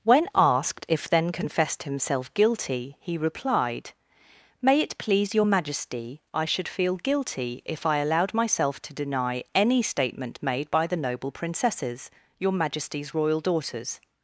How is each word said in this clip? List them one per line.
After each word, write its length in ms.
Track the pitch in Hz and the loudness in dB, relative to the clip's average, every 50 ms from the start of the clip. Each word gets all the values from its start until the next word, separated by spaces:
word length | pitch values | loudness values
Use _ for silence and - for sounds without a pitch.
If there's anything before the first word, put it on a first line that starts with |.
| _ | _
When 240 | 220 240 294 339 - - | 8 6 6 6 4 4
asked 520 | - 170 143 127 131 156 - - - - | 6 6 6 6 4 0 -2 -6 -8 -2
if 200 | - 165 151 - | -2 0 0 2
then 240 | - - 165 165 175 | 2 2 2 2 0
confessed 520 | 175 - 196 226 - - 156 - - - - | -2 -4 -6 -2 0 0 0 0 0 -8 -4
himself 500 | 143 139 139 - - 143 131 127 - _ | -4 -4 -2 0 0 0 -2 -2 -4 _
guilty, 640 | - 208 226 233 - - - 135 123 120 135 139 _ | 2 4 4 2 -2 -2 -4 -4 -4 -4 -8 -14 _
he 200 | _ 175 170 160 | _ -6 -4 0
replied: 720 | 151 160 _ - - 262 240 165 127 120 117 123 - - - _ _ _ _ _ _ _ - - _ _ _ _ | -2 -2 _ -2 -2 0 2 2 2 0 -2 -6 -10 -12 -20 _ _ _ _ _ _ _ -20 -20 _ _ _ _
"May 220 | - 254 277 302 | 2 4 4 4
it 160 | 302 - - | 2 -2 -6
please 380 | - - 220 196 202 208 190 - | -8 0 2 2 2 2 2 2
your 100 | 214 214 | 2 4
majesty, 800 | 208 202 185 151 143 143 - - _ - 120 117 117 135 156 _ _ - | 4 2 2 0 -2 -6 -6 -6 _ -8 -6 -6 -8 -12 -14 _ _ -4
I 120 | 156 160 | -4 -2
should 240 | 160 - - 170 - | -2 -2 -4 -4 -6
feel 260 | - - 180 180 185 | -2 -2 0 0 -2
guilty 640 | 175 - 269 285 190 - - - - 127 120 120 127 _ | -2 -2 -2 -2 -2 -2 -4 -6 -4 -4 -6 -6 -8 _
if 180 | - 156 - - | -8 -8 -2 0
I 140 | 160 151 147 | 0 0 2
allowed 340 | 147 151 160 165 185 196 | 0 2 2 2 0 2
myself 480 | - 226 233 226 - - 156 143 139 - | 0 0 0 0 0 0 0 0 -2 -4
to 120 | - - 139 | -14 -12 -6
deny 500 | 139 147 143 139 131 127 123 123 127 - _ _ | -6 -4 -2 -2 -2 0 -2 -2 -4 -8 _ _
any 280 | 190 208 233 254 254 | 2 4 4 4 2
statement 600 | 220 - - - 131 127 - - 131 117 120 - | 0 0 0 0 0 0 -2 -6 -8 -8 -8 -4
made 280 | - 139 123 127 151 _ | -4 -2 -2 -2 -2 _
by 160 | - 160 165 | 2 0 2
the 100 | 165 180 | 2 -2
noble 360 | 170 147 127 123 127 - 139 | -2 -2 -2 -4 -4 -6 -8
princesses, 760 | - - 165 170 170 - - 233 - - - 123 120 - - - _ _ _ _ _ _ | -6 -6 -6 -6 -2 0 0 0 0 -2 -6 -6 -6 -8 -14 -20 _ _ _ _ _ _
your 140 | 180 190 | -2 0
majesty's 600 | 190 185 165 147 - 156 - - - 147 147 143 - | 2 2 0 -2 -2 -6 -6 -6 -6 -8 -8 -4 -2
royal 280 | 160 151 156 156 160 | 0 2 2 0 0
daughters." 580 | 151 180 170 160 143 - - 113 120 - - - _ _ _ _ | 0 0 0 0 -2 -4 -8 -8 -8 -10 -12 -14 _ _ _ _